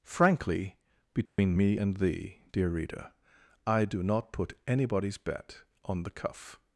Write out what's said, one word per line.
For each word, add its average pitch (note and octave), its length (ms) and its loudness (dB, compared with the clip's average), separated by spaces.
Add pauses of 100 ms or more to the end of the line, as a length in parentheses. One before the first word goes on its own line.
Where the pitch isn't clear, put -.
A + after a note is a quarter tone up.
Frankly G2 720 2 (360)
between F#2+ 460 2
me G2+ 220 4
and G2+ 200 0
thee, F2+ 440 -2 (120)
dear F#2 160 0
reader, - 440 -6 (520)
I A2 200 2
do G2 180 -2
not G#2 300 -2
put - 240 -4 (100)
anybody's A#2+ 500 0
bet - 460 -10 (220)
on F2+ 180 -4
the E2+ 80 -8
cuff. - 480 -10 (160)